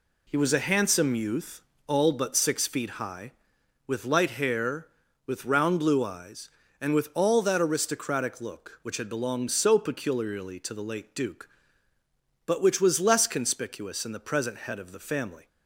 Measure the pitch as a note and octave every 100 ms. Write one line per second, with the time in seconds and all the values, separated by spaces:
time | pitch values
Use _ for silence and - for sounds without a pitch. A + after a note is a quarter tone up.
0 | _ _ _ C#3+ C#3+ C#3+ D#3+ G3 G3+ -
1 | D3 A#2+ G#2+ B2+ - - _ _ - C#3+
2 | D#3 C3 B2 - - - - C#3 A2+ -
3 | G#2 F2+ A2+ _ _ _ _ _ - B2
4 | A#2+ D#3 E3+ A#2+ C#3 A#2 A#2 D3+ - _
5 | _ _ - B2+ A#2 C#3+ D#3+ F3+ D#3 C#3
6 | A2 F2 F#2 A2 - _ _ _ C#3+ D3+
7 | D3 - G3+ A#3 F#3+ F#3 E3 D#3 - D3
8 | - C#3 B2+ - A#2 E2 - - A#2 G#2+
9 | A2 A2+ B2 B2+ B2 - G#3 A3 G#3+ C3
10 | D3 B2+ A2 G2+ F#2 F#2 - G#2+ G#2 A2
11 | - - A#2+ D#2+ - _ _ _ _ _
12 | _ _ _ _ - E3 F#3 - F#3 D3+
13 | F#3+ A3+ - D3 A#2+ - A#2 - G2+ -
14 | A#2 G#2+ - D3 A#2+ G#2 - G2+ F2+ F#2
15 | - D3 A2 D#2+ _ _